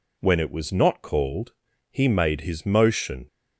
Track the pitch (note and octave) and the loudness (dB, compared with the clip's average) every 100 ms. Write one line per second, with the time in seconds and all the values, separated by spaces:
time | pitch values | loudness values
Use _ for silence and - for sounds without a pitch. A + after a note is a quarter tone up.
0 | _ _ F#2+ F2 D#2 E2 D#2 F#2 E3 - | _ _ 0 2 0 -6 -4 2 0 0
1 | - D2+ C2+ D2+ A#2+ _ _ _ _ - | -4 -2 -2 -6 -10 _ _ _ _ -2
2 | C3+ G2 E2 D2+ D#2 D#2+ G2 G#2 A2+ - | 0 2 0 0 -6 -6 0 4 4 2
3 | - C2 B1+ _ _ | -8 -10 -12 _ _